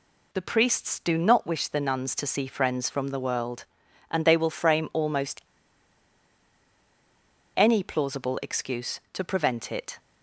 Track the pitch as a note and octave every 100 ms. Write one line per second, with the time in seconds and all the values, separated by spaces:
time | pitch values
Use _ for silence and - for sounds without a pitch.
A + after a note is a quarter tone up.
0 | _ _ _ F#3 - A3+ A#3+ - - -
1 | - E3 F3 A#3 - E3 - D3+ C#3+ C3+
2 | C3+ - C#3 - C3 - C3 B2+ - C#3+
3 | C#3 C3+ B2+ B2 A#2+ A#2+ - _ _ _
4 | _ D#3+ D#3+ D#3+ D#3+ - E3 D#3 D#3+ D#3+
5 | D3+ D3 C#3+ - _ _ _ _ _ _
6 | _ _ _ _ _ _ _ _ _ _
7 | _ _ _ _ _ - A3 A3 - -
8 | C#3 C3+ B2 B2+ - - - B2 B2 -
9 | _ - F3+ F#3+ D3 A#2+ - A2+ - -
10 | _ _